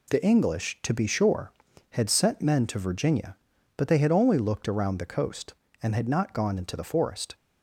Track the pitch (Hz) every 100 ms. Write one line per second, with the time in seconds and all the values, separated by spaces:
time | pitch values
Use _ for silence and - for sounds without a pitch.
0 | - 139 190 233 110 80 - - - 117
1 | 110 - 208 - 98 _ _ - _ -
2 | 107 - 202 - 147 139 113 110 92 90
3 | 151 147 - - _ _ _ - 139 160
4 | 151 175 254 165 104 107 - 101 98 92
5 | 87 - 131 - - - _ _ 113 110
6 | 117 151 202 - 104 95 90 - 85 160
7 | 123 - - - _ _